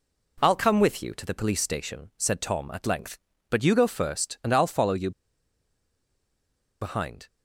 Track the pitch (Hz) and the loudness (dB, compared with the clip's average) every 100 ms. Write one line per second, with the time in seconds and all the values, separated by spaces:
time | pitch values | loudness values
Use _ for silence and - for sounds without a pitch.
0 | _ _ _ - 151 180 226 214 208 - | _ _ _ 2 2 4 4 6 4 2
1 | - - 101 - 110 98 - 73 - 67 | -10 -8 -8 -2 -2 0 -2 -4 -6 -12
2 | 78 _ - 98 - 87 71 - 110 78 | -16 _ -2 -2 -2 -4 -4 -6 -2 -2
3 | 58 - _ _ _ 113 139 220 240 - | -4 -18 _ _ _ 2 4 4 2 0
4 | 80 73 - - 117 127 160 - 104 95 | -4 -2 -6 -6 0 2 2 2 0 0
5 | 95 - _ _ _ _ _ _ _ _ | -4 -6 _ _ _ _ _ _ _ _
6 | _ _ _ _ _ _ _ _ 101 110 | _ _ _ _ _ _ _ _ -8 -6
7 | 76 57 - _ | -6 -10 -20 _